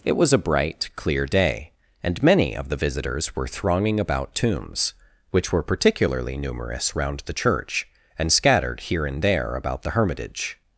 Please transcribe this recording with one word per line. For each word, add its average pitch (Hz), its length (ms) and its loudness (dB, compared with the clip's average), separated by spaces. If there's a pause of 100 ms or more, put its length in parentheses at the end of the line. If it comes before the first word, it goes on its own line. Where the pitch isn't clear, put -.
It - 100 0
was 254 200 4
a 131 40 6
bright, 78 580 0
clear 69 300 0
day, 73 460 2 (320)
and 87 200 -2
many 135 320 4
of 69 140 -6
the 73 60 -2
visitors 67 600 -4
were 65 120 -4
thronging 101 520 0
about 69 340 -2
tombs, - 600 -2 (380)
which - 220 2
were 85 120 2
particularly 67 760 0
numerous 60 580 -4
round 71 300 -2
the - 80 -8
church - 540 -2 (300)
and 80 140 0
scattered 69 500 2
here 82 240 -2
and 69 180 -2
there 67 320 2
about 65 280 -4
the - 80 -4
hermitage. - 680 -2 (180)